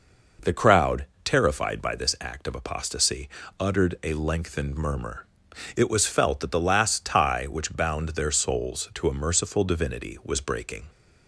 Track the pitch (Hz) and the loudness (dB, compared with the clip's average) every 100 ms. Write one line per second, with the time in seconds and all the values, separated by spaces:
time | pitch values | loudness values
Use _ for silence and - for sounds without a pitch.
0 | _ - _ - - 82 117 95 67 64 | _ -20 _ -4 -2 4 6 8 6 0
1 | 69 _ - 151 85 65 52 55 60 58 | -4 _ 0 4 4 2 -4 -2 -4 -2
2 | 64 - 62 60 - 64 - - - - | -2 -2 -8 -8 -8 -8 -8 -8 -6 0
3 | - 65 71 - - - 95 98 92 80 | 0 0 -8 -14 -18 -4 0 4 2 2
4 | 82 78 78 82 82 - 71 69 76 67 | -4 0 0 -2 -4 -4 -4 -2 -2 -2
5 | 58 - - _ _ - - - 120 110 | -4 -10 -16 _ _ -16 -8 0 2 2
6 | - - 127 65 - 87 87 101 - - | 2 2 2 0 -2 0 4 4 2 0
7 | - 98 71 62 67 78 71 69 82 78 | 2 2 4 0 -4 -6 -6 -2 -2 -2
8 | 80 78 76 - - 64 62 - - - | -4 -2 0 0 0 -2 -2 -6 -10 -2
9 | 76 67 78 87 - 104 95 82 73 60 | -2 0 0 0 0 0 2 0 0 -4
10 | 50 - - 67 - 60 - 55 - _ | -10 -12 -6 -4 -2 -6 -6 -12 -14 _
11 | _ _ | _ _